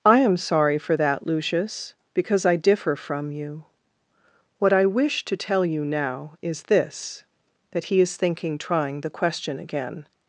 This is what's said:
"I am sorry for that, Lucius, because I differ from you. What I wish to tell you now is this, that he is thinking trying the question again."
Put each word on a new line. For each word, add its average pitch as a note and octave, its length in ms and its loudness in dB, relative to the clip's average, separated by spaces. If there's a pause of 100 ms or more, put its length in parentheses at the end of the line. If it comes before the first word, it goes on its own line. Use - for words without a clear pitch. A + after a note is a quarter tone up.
"I A3+ 140 8
am G#3+ 180 4
sorry D3+ 400 2
for D#3 200 0
that, C#3+ 300 0
Lucius, E3 680 -4 (200)
because F#3+ 320 0
I F3 100 4
differ E3+ 400 2
from D3 360 -6
you. D3 320 -10 (920)
What G3 140 4
I F#3+ 140 6
wish B3+ 400 0
to G3 100 -2
tell F#3 300 0
you D#3 180 -2
now D3 580 -4
is E3 220 -6
this, - 600 0 (480)
that E3+ 140 -4
he F#3+ 140 4
is F3+ 160 2
thinking E3 420 -2
trying D3 440 -2
the D#3 80 -6
question D#3+ 480 -4
again." D3 480 -8 (220)